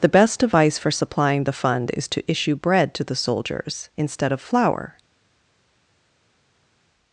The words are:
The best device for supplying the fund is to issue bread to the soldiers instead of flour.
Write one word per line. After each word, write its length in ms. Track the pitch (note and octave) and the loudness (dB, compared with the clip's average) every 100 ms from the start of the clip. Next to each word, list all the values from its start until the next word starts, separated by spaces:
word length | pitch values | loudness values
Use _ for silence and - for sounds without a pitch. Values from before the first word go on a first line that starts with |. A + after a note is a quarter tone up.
The 80 | E3 | 6
best 300 | F#3+ A3 - | 6 4 2
device 400 | A#3+ E3 D#3 - | 2 4 4 2
for 100 | D3+ | -4
supplying 540 | - D3+ - C#3+ C#3+ | -2 -4 0 0 0
the 100 | C#3 | -2
fund 380 | C3+ C3+ B2 A#2+ | -2 0 0 -2
is 140 | - - | -4 -6
to 160 | - - | -6 -4
issue 280 | D#3+ - | -2 -2
bread 420 | C#3 E3+ F#3+ C3+ | -2 2 2 0
to 80 | - | -2
the 140 | D3 B2+ | -6 -4
soldiers 720 | - A2 - - - - - - | -2 -2 -2 -8 -8 -12 -14 -6
instead 340 | D3 - C#3 | -6 -2 -2
of 80 | C3+ | -2
flour. 560 | - A#3+ G3+ - - _ _ _ _ _ _ _ _ _ _ _ _ _ _ _ _ _ _ _ _ _ _ | 0 2 2 0 -8 _ _ _ _ _ _ _ _ _ _ _ _ _ _ _ _ _ _ _ _ _ _